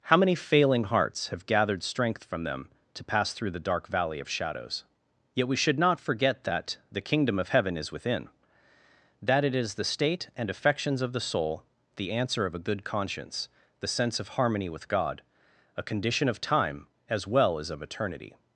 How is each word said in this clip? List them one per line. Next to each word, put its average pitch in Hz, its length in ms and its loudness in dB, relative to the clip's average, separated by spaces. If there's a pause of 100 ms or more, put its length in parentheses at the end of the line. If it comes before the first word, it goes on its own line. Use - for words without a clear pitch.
How 165 120 6
many 185 180 6
failing 135 500 4
hearts 101 440 0
have 90 160 -10
gathered 104 380 2
strength 117 400 -2
from 82 200 -6
them 69 260 -6 (260)
to - 80 -14
pass 104 300 0
through 104 180 -4
the 87 80 -6
dark 87 280 -2
valley 82 320 -2
of 69 100 -10
shadows! 67 540 -6 (520)
Yet 123 120 2
we 135 80 0
should 139 240 2
not 175 220 4
forget 131 420 0
that - 340 -2 (140)
"the - 160 -4
kingdom 127 320 2
of 92 100 -2
heaven 95 280 2
is 78 140 -6
within;" 78 380 -4 (920)
that 131 240 4
it 135 80 2
is 123 220 -2
the 107 80 -4
state 160 520 -2
and 113 140 -2
affections 139 540 0
of 123 100 -4
the 123 60 -2
soul, 80 440 -2 (320)
the 95 160 -4
answer 117 360 0
of 85 80 -6
a 87 40 -6
good 101 240 -4
conscience, - 640 -6 (320)
the 101 80 -6
sense 120 320 -2
of 104 100 -8
harmony 110 380 0
with 80 200 -10
God, 80 340 -2 (560)
a - 60 -6
condition 117 440 0
of 117 140 -2
time 80 460 0 (200)
as 107 200 -4
well 101 320 2
as 76 100 -8
of 76 140 -8
eternity. 73 500 -8 (220)